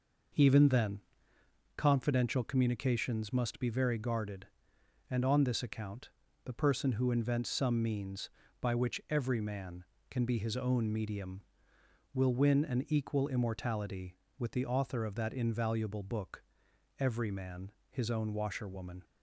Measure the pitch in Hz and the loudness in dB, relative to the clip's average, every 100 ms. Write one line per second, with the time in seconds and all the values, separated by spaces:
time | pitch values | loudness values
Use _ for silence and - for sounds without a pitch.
0 | _ _ _ - 139 139 143 127 107 101 | _ _ _ 4 8 10 8 6 0 -4
1 | _ _ _ _ _ _ _ - 147 139 | _ _ _ _ _ _ _ 0 2 4
2 | 147 127 120 127 123 131 123 120 131 120 | 2 2 2 0 0 2 2 2 0 0
3 | - 113 107 127 120 - 123 113 131 117 | 0 -4 -2 -2 -2 -2 -2 0 0 0
4 | 120 113 104 98 98 _ _ _ _ _ | -2 -2 -4 -10 -14 _ _ _ _ _
5 | _ 127 127 147 131 113 117 - 101 110 | _ 0 2 4 4 0 -6 -8 -8 -10
6 | - _ _ _ - - 147 135 139 110 | -16 _ _ _ -12 0 2 2 0 0
7 | 123 120 110 120 120 - 131 117 113 107 | 0 0 0 -2 -4 -2 0 2 0 -2
8 | 98 98 - _ _ _ 120 120 123 - | -6 -8 -12 _ _ _ -2 0 -2 -4
9 | - 151 127 120 104 101 92 87 - _ | -4 -4 -2 -2 -2 -6 -8 -12 -14 _
10 | _ 127 117 117 110 113 127 127 110 107 | _ -2 0 0 -2 -2 0 2 2 0
11 | 107 104 92 98 _ _ _ _ _ _ | -2 -4 -6 -10 _ _ _ _ _ _
12 | _ 131 131 123 143 139 160 123 - 151 | _ 0 2 4 4 4 2 -2 2 0
13 | - 143 135 127 117 110 123 107 101 95 | 2 0 2 2 0 -2 -2 -2 -4 -6
14 | 92 - _ - 120 127 127 127 135 123 | -10 -14 _ -6 -4 -2 -2 -2 -2 -2
15 | 110 104 110 127 117 113 113 113 110 104 | -4 -2 -4 0 -2 0 0 0 -2 -4
16 | 98 113 95 - _ _ _ _ _ _ | -4 -6 -6 -14 _ _ _ _ _ _
17 | 135 113 113 98 92 90 95 _ _ - | -2 0 -2 -4 -6 -8 -10 _ _ -4
18 | 113 113 110 104 104 - 101 92 90 90 | -2 -2 -2 -2 -4 -4 -8 -8 -10 -12
19 | - _ | -16 _